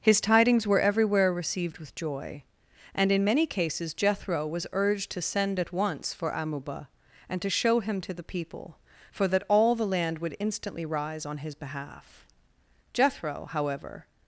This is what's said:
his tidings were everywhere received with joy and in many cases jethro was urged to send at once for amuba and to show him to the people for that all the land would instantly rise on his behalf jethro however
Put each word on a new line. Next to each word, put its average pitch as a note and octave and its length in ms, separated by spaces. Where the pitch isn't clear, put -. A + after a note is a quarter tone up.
his A3 180
tidings A3+ 460
were G3+ 140
everywhere G3+ 520
received F3 460
with D#3 160
joy C#3+ 480
and G3 160
in G3 120
many B3+ 220
cases E3+ 480
jethro F#3+ 540
was E3 260
urged G3+ 380
to F3+ 100
send G3 380
at F3 120
once F3+ 400
for - 200
amuba D3 580
and F3+ 100
to G3 120
show A#3 300
him G3 200
to F3+ 120
the E3+ 100
people - 560
for G3 160
that F#3 220
all A3 260
the A3+ 120
land E3 340
would E3 180
instantly G3+ 480
rise D3+ 400
on D3 120
his D3 180
behalf C#3+ 680
jethro A#3+ 580
however D3+ 580